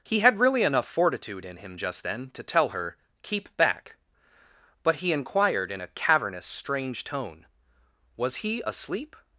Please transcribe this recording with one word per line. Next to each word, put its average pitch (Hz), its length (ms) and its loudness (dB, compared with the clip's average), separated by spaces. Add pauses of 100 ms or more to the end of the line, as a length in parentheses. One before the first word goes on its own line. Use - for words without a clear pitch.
He 220 160 0
had 214 200 4
really 254 240 4
enough 139 240 2
fortitude 117 580 0
in 90 120 -12
him 92 200 -12
just 90 260 -4
then 117 320 -6
to - 80 -10
tell 151 280 2
her 87 260 -6 (260)
keep - 340 -8
back. - 400 0 (840)
But 160 140 2
he 175 160 -2
inquired 143 580 0
in 98 100 -6
a 90 80 -8
cavernous, 104 580 2
strange 135 580 -4
tone: 92 420 -6 (720)
"Was 123 200 0
he 220 300 -4
asleep?" 202 500 -6 (220)